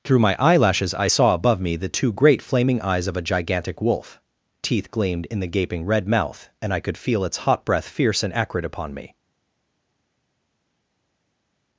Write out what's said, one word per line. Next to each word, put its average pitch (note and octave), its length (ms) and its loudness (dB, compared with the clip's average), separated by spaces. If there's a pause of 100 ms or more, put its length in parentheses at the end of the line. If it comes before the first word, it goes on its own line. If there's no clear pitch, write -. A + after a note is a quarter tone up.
Through C3 140 4
my G#2+ 220 4
eyelashes A#2 560 4
I G2+ 140 0
saw A2+ 280 4
above G2 260 0
me F2 140 0
the E2+ 140 -4
two A#2+ 240 -2
great C3 280 4
flaming B2+ 400 0
eyes F#2 280 -2
of F2 80 -4
a F2+ 60 -4
gigantic F2 580 -2
wolf. - 400 -2 (420)
Teeth - 300 -4
gleamed F2+ 340 -2
in A2 140 -6
the F#2 80 -4
gaping E2+ 380 -2
red G2+ 220 0
mouth, G2 420 -2 (120)
and G2+ 100 -4
I F2+ 80 -2
could F2 180 -6
feel G#2+ 260 -2
its F2 140 -6
hot - 280 0
breath F2+ 220 0
fierce A#2 340 0
and F#2+ 100 -4
acrid F#2+ 320 -4
upon D#2 300 -8
me. - 220 -14 (2750)